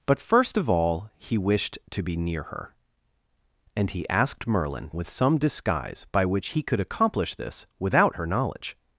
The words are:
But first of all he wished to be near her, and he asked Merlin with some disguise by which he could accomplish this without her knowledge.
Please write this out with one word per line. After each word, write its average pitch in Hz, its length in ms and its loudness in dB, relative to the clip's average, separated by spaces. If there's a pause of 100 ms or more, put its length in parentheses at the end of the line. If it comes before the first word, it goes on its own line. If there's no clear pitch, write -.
But 139 140 2
first - 380 2
of 160 120 0
all 85 480 2
he - 200 -4
wished 101 400 0 (140)
to 95 120 -4
be 85 140 -2
near 85 260 -2
her, - 320 -12 (1000)
and 101 160 0
he - 180 -6
asked 113 380 0
Merlin 73 460 -2
with 87 160 -6
some 143 300 2
disguise 87 720 -2
by 95 120 4
which 95 240 0
he 151 140 -2
could 101 180 0
accomplish 110 540 0
this - 320 -8 (120)
without 120 380 2
her 82 100 -4
knowledge. 104 500 -4 (220)